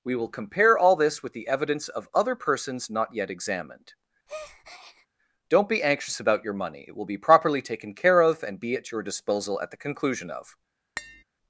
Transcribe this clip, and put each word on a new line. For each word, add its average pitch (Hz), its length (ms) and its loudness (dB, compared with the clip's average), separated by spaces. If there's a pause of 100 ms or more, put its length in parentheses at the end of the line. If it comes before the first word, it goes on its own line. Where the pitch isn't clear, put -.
"We 127 120 -4
will 117 140 -4
compare 185 500 2
all 180 160 8
this 151 260 0
with 131 120 -10
the 113 140 -10
evidence 135 400 -2
of - 240 -10
other 214 240 0
persons 131 540 -4
not 110 240 -2
yet 101 160 -4
examined. 87 640 -8 (1500)
Don't 202 220 4
be 220 120 -2
anxious 143 380 -2
about 107 240 2
your 104 100 -8
money. 85 360 -8
It - 60 -20
will 104 100 -8
be 98 120 -8
properly 156 440 6
taken 107 340 -10
care 180 240 4
of 160 240 2
and 95 160 -10
be 120 160 -4
at 120 180 -6
your 107 120 -6
disposal 101 580 -4
at 82 80 -8
the - 80 -18
conclusion 127 540 -6
of 64 260 -14 (920)